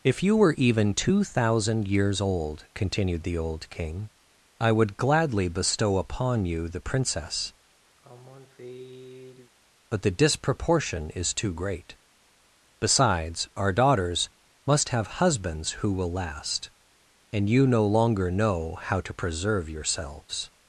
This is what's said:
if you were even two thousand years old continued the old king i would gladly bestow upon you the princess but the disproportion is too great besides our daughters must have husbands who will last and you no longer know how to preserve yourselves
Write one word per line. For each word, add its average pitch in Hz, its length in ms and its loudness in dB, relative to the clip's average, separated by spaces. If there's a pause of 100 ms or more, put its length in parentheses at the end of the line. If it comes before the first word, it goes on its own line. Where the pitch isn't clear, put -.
if 131 200 2
you 202 120 4
were 196 200 6
even 110 400 4
two 196 280 4
thousand 113 640 0
years 98 320 2
old 85 540 -2
continued 92 480 -2
the 87 160 -4
old 80 320 -4
king 90 400 -8 (500)
i 113 120 4
would 110 260 2
gladly 127 500 2
bestow 95 520 0
upon 120 440 -2
you 85 240 -2
the 85 140 -8
princess - 720 -4 (2250)
but 107 100 -2
the 107 80 0
disproportion 135 1000 0
is - 240 -4
too 101 180 -4
great 87 420 -8 (840)
besides 90 760 0
our 98 180 0
daughters 98 580 2 (340)
must 143 240 2
have 113 320 -2
husbands 92 640 -2
who 101 80 2
will 90 180 -2
last 85 600 -6 (600)
and 101 160 0
you 127 200 4
no 117 180 4
longer 104 460 2
know 90 460 0
how - 240 -2
to - 120 -12
preserve 87 580 -4
yourselves 76 840 -8 (180)